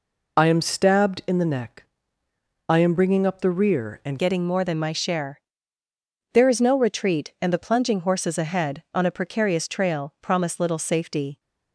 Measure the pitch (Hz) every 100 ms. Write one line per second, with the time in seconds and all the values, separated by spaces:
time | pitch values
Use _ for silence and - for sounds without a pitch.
0 | _ _ _ - 160 165 - - 190 196
1 | 202 185 - 180 170 135 117 - _ _
2 | _ _ _ _ _ _ - 165 175 165
3 | 185 190 190 185 190 175 208 156 110 104
4 | 139 135 180 185 175 185 185 160 156 160
5 | - 165 139 139 _ _ _ _ _ _
6 | _ _ _ 233 262 233 240 269 233 -
7 | 202 160 - _ 180 175 - 233 247 202
8 | 175 185 170 165 156 185 151 143 _ 185
9 | 180 - 180 233 214 165 - - 185 151
10 | 143 _ - 185 175 - 175 160 - 165
11 | 170 151 139 143 _ _ _